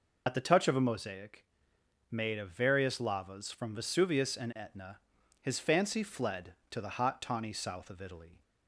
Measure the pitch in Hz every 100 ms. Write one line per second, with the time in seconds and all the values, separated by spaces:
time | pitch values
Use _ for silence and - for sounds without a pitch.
0 | _ _ 127 - - 185 175 135 127 107
1 | 107 95 104 - _ _ _ _ _ _
2 | _ 113 110 107 98 85 127 139 135 -
3 | 117 98 95 98 101 - 120 107 - -
4 | 185 143 135 - 117 113 104 95 95 101
5 | _ _ _ _ 139 123 - 160 208 220
6 | 208 - 117 92 87 - _ 120 101 -
7 | 127 - - 117 110 101 - 92 - 92
8 | 95 85 82 87 _ _